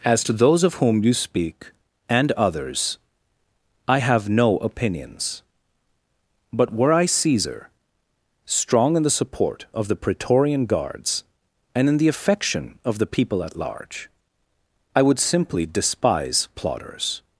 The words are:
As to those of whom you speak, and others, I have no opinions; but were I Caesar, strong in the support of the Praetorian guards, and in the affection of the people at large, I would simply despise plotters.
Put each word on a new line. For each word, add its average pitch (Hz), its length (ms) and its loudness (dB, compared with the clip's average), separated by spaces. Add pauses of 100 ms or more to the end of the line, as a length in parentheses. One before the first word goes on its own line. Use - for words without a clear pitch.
As 117 200 2
to - 80 -2
those 143 320 4
of 175 120 0
whom 110 280 2
you 120 80 4
speak, - 600 -4 (360)
and 131 240 2
others, 80 680 -2 (880)
I 131 120 2
have 117 340 0
no 110 280 4
opinions; 90 840 -6 (1080)
but 117 200 0
were 123 200 2
I 170 140 2
Caesar, 92 640 -2 (760)
strong 135 540 2
in 156 60 0
the 147 120 0
support - 560 -4
of 107 160 -6
the 104 80 0
Praetorian 135 720 0
guards, - 580 -4 (500)
and 131 140 0
in 147 80 0
the 156 120 2
affection - 760 -2
of 110 140 -2
the 110 80 0
people 107 360 -2
at 82 140 -10
large, - 540 -10 (840)
I 135 60 6
would 139 180 4
simply 170 460 0
despise 80 920 -2
plotters. - 680 -8 (180)